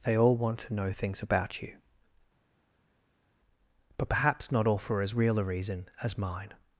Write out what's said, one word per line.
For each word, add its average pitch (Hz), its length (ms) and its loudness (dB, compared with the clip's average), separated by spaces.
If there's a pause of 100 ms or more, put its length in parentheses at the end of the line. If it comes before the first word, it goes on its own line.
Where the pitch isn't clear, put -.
They 113 140 2
all 120 180 6
want 113 260 -2
to - 120 -8
know 98 180 -2
things 98 320 -4
about - 380 -2
you, - 160 -12 (2250)
but - 120 -4
perhaps - 420 2
not 110 160 4
all 107 100 4
for 101 240 -2
as 101 140 -2
real 113 260 4
a 101 40 0
reason 92 440 -4 (140)
as 113 160 -4
mine. 98 360 -6 (260)